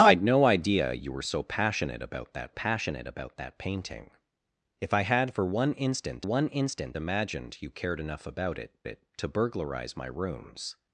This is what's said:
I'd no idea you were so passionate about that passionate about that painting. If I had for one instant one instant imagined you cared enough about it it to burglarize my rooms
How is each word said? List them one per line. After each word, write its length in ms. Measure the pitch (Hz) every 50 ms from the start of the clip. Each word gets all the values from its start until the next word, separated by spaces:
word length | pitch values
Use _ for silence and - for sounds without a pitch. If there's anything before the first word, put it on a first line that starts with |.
I'd 220 | 226 107 95 85 95
no 220 | 113 127 139 139
idea 480 | 123 104 90 82 101 101 92 73 62 62
you 180 | 62 65 67
were 100 | 65 67
so 220 | - - - 78 69
passionate 580 | - - - 107 110 104 - - 71 60 58
about 320 | 60 60 - - - - -
that 220 | 65 62 -
passionate 560 | _ - - 107 113 110 - - 76 64 62
about 300 | 64 65 - 65 - _
that 220 | - 67 64 _
painting. 540 | _ - 92 98 95 90 - - 53 - - _ _ _ _ _ _ _ _ _ _ _ _ _ _
If 140 | - - -
I 80 | 101
had 320 | 98 95 123 123 131 127 -
for 120 | - 95
one 280 | 90 92 110 131 147 -
instant 520 | - 139 131 131 - - - 62 62
one 280 | - 95 113 135 151 -
instant 500 | - 139 135 135 - - 73 64 65
imagined 680 | 80 78 85 95 104 107 101 - 71 62 58 - -
you 80 | 73 69
cared 280 | _ - - 90 87 78
enough 280 | 78 76 76 - -
about 320 | 80 71 90 92 90 82 -
it 160 | 57 - _ _ _
it 160 | 58 53 _ _ _ _ -
to 100 | - 76
burglarize 680 | - 104 117 120 117 98 78 71 67 64 60 62 - 69
my 80 | 65
rooms 720 | 64 62 80 92 92 73 57 52 57 60 - - - - _ _ _